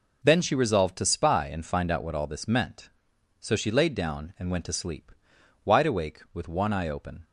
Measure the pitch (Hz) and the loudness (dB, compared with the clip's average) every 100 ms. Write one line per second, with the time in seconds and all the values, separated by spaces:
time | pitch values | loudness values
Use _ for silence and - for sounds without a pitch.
0 | _ _ 139 170 165 139 120 104 92 - | _ _ 4 4 4 0 4 4 2 0
1 | 104 - 151 107 71 80 - 90 87 80 | -2 2 2 2 0 -8 -2 -2 0 -2
2 | 80 78 76 76 - 120 78 - - _ | -2 -4 -4 -6 -2 -2 -2 -10 -20 _
3 | _ _ _ _ - 107 107 117 165 104 | _ _ _ _ -4 -2 0 0 0 0
4 | 85 73 78 - 90 90 - - 90 73 | -4 -4 -10 -8 -4 -4 -4 -6 -6 -10
5 | - - _ _ _ _ - 113 156 98 | -14 -20 _ _ _ _ 4 4 4 -2
6 | 78 - - 85 82 82 104 101 82 71 | -4 -10 -14 -12 -6 -2 0 0 -2 -6
7 | 71 80 - | -10 -16 -18